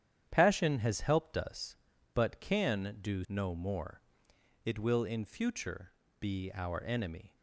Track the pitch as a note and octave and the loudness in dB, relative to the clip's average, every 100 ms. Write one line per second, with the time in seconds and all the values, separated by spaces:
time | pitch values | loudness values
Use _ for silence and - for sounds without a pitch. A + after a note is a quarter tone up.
0 | _ _ _ - F#3+ - D#3+ C#3 A2+ G2+ | _ _ _ 6 6 6 2 2 2 0
1 | - D#3+ - - - - - - _ _ | 2 2 2 -6 -6 -10 -14 -14 _ _
2 | _ - A2+ - - G#3 F3 G2+ G2 G#2+ | _ 0 0 -2 -2 2 2 0 -2 -4
3 | G2+ G2 F#2 G2+ F#2+ E2+ F2+ F#2+ D2+ - | -4 -2 -2 -2 -2 -2 -2 -2 -6 -12
4 | _ _ _ _ _ _ - G#2+ A2+ A#2+ | _ _ _ _ _ _ -4 -2 2 2
5 | G#2 A2+ G#2 - A#3 - F#2 E2+ F#2 _ | 0 -4 -6 -4 -4 -2 -8 -8 -14 _
6 | _ _ G#2 F#2+ F#2 F#2+ F2 E2+ - A#2+ | _ _ -4 -4 -4 -6 -4 -4 -2 -4
7 | F#2+ E2 - _ | -4 -8 -14 _